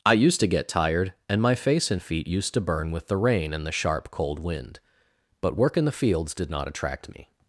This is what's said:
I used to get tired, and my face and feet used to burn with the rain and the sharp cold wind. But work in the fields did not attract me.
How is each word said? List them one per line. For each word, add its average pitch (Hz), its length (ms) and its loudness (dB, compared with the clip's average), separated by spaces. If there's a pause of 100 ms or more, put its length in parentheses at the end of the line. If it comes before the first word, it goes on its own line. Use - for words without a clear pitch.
I 107 80 8
used 113 280 4
to 107 80 4
get 85 200 0
tired, 85 460 0 (140)
and 104 140 2
my 123 120 4
face 151 360 0
and 92 120 -2
feet 82 260 -4
used 92 260 -2
to 123 60 2
burn 80 320 -2
with 82 160 -6
the 98 100 0
rain 95 340 0
and 78 140 -6
the 78 60 -6
sharp - 380 -2
cold 76 300 -4
wind. 78 400 -6 (640)
But - 140 0
work 127 200 2
in 160 80 2
the 147 80 2
fields 82 420 0
did 82 160 -6
not 71 180 -4
attract - 420 -6
me. - 200 -20 (200)